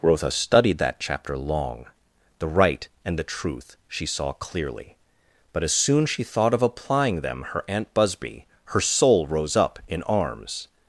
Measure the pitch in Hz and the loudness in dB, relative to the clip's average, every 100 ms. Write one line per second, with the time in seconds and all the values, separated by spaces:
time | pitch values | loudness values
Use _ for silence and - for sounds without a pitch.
0 | 82 78 67 - - 117 120 80 65 - | 4 2 0 -4 4 4 4 0 -2 -4
1 | - 69 - 67 69 76 67 58 60 _ | -6 -6 -6 -6 -2 -2 -4 -8 -16 _
2 | _ _ _ _ 82 82 92 67 - _ | _ _ _ _ -2 4 4 2 -10 _
3 | 98 82 80 - 78 64 - - _ - | -4 -4 -4 -6 -6 -6 -12 -20 _ -8
4 | 80 - 71 - - 90 71 53 - _ | -6 -4 -4 -6 -8 -6 -6 -8 -14 _
5 | _ _ _ _ _ - 80 - - 143 | _ _ _ _ _ -4 -2 0 2 2
6 | 156 - 117 - 113 120 123 - - 135 | 2 -2 -4 2 2 4 0 -2 -2 0
7 | 139 85 67 64 65 - - 101 107 107 | 2 0 -4 -8 -6 -8 -4 -6 -2 2
8 | 107 90 - - - _ - 98 - - | 2 0 -10 -12 -20 _ -4 -2 0 4
9 | 139 101 73 78 76 110 87 - - 85 | 6 6 4 -2 0 2 0 -2 -8 -6
10 | - 107 73 55 52 - - _ | 0 0 0 -4 -12 -12 -14 _